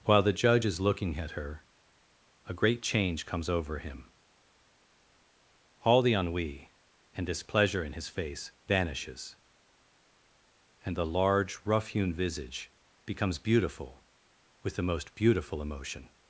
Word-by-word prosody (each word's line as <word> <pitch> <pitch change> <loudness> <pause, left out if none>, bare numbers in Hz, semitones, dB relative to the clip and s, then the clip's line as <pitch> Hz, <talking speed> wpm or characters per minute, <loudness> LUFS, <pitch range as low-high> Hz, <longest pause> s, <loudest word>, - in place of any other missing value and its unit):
While 105 -2 +8
the 105 0 +4
Judge 120 +4 +5
is 100 -5 0
looking 95 -5 0
at 80 -2 -6
her, 75 +2 -9 0.8
a - - -7
great 110 +6 +3
change 95 -9 +1
comes 85 -1 -4
over 80 -3 -2
him. - - -13 1.7
All 120 +3 +8
the 120 -2 +5
ennui 85 -6 -3 0.4
and 90 -3 -4
displeasure 95 +2 +2
in 75 -4 -8
his - - -7
face - - -7
vanishes, 85 -10 -1 1.5
and 90 -3 -4
the 85 - 0
large, 95 +4 +2
rough 110 +1 +1
hewn 100 -5 0
visage 80 -7 -5 0.3
becomes 90 -5 -2
beautiful 115 +4 0 0.6
with - - -4
the - - -2
most 85 -3 -3
beautiful 110 -8 +2
emotion. 75 -2 -8
90 Hz, 130 wpm, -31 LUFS, 80-105 Hz, 1.7 s, While